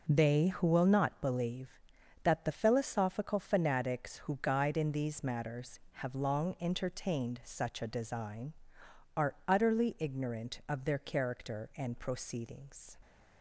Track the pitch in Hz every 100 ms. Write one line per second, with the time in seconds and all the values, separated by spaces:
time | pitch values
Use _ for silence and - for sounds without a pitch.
0 | - 147 151 147 180 185 170 170 180 208
1 | 156 - 139 123 117 123 131 - - -
2 | - - 165 160 - - 220 254 269 -
3 | 185 - - 202 - 190 160 127 127 123
4 | - - - 139 - 135 143 156 156 147
5 | 151 147 131 120 117 120 123 - - -
6 | 127 131 139 143 170 - 170 180 185 -
7 | - 151 120 120 - - 123 - 110 120
8 | 113 117 107 107 139 - - - - -
9 | - - 147 - - 190 226 220 240 -
10 | 156 135 127 113 117 - - 143 135 139
11 | - 147 127 120 - 107 113 - 127 120
12 | - 127 - 120 117 123 139 - - -
13 | - - - -